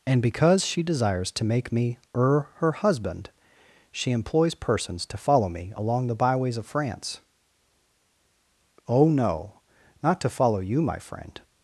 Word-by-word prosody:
"And 130 -2 +3
because 160 - +4
she 170 - -1
desires 105 - -1
to - - -2
make 115 +3 -1
me 120 +1 -1 0.2
er 140 +4 +3
her 165 -1 +1
husband 155 - -2 0.6
she 130 - -2
employs 160 +8 +1
persons 90 -3 -3
to - - -10
follow 120 -1 +3
me 90 +4 -10
along 120 +4 -2
the 120 - -2
byways 125 0 +1
of 110 - -7
France?" 145 -1 -5 1.7
"Oh, 140 +7 +6
no. 110 - -1 0.4
Not - - +1
to - - 0
follow 115 -6 +2
you, 110 +12 -1
my 160 - -1
friend. - - -15
120 Hz, 150 wpm, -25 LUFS, 110-145 Hz, 1.7 s, Oh